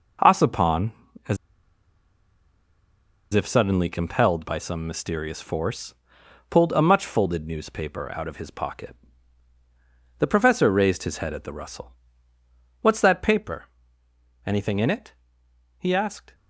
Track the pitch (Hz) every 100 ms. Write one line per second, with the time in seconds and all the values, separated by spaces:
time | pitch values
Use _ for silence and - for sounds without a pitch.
0 | _ - 170 190 139 - 85 80 110 -
1 | _ - - 101 _ _ _ _ _ _
2 | _ _ _ _ _ _ _ _ _ _
3 | _ _ _ 131 - 127 98 92 85 -
4 | 85 - 113 85 82 82 - 82 82 82
5 | - 80 78 76 - 80 87 - - _
6 | _ _ - - _ 170 170 156 160 196
7 | - 113 95 85 78 80 - - 76 -
8 | 69 - 80 73 78 - 71 - - -
9 | _ _ _ _ _ _ _ _ _ _
10 | _ _ 151 208 247 247 123 98 98 90
11 | - - 80 76 - 76 - - - _
12 | _ _ _ _ _ _ _ _ 214 220
13 | 202 180 - - - 80 - _ _ _
14 | _ _ _ _ - 101 98 101 120 220
15 | - _ _ _ _ _ _ _ 180 185
16 | 208 - - _